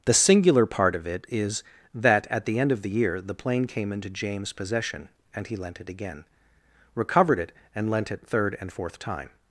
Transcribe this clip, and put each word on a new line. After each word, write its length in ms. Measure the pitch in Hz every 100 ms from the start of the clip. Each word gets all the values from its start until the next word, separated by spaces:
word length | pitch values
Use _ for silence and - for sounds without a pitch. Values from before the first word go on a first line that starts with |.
The 100 | -
singular 500 | 113 - 202 180 131
part 300 | 110 - 92
of 100 | 87
it 220 | 85 92 -
is, 340 | 113 104 107 - - _
that, 320 | 120 120 104 -
at 160 | 113
the 120 | 110 110
end 140 | 139
of 100 | 117
the 80 | 98
year, 320 | 107 107 90
the 140 | 92
plane 300 | 101 127 123
came 260 | 127 - 101
into 180 | 101 101
James' 440 | 95 104 101 98
possession, 560 | - 98 117 113 76 - _ _
and 100 | -
he 120 | 101 107
lent 240 | 90 87
it 80 | 90
again; 340 | 92 101 76 - _ _ _ _ _ _
recovered 420 | 117 110 180 180 101
it, 140 | 82 _ _
and 160 | 107 107
lent 200 | 110 107
it 140 | 101
third 320 | - 113 104 101
and 120 | 92
fourth 260 | - 85 -
time. 320 | - 82 67 _ _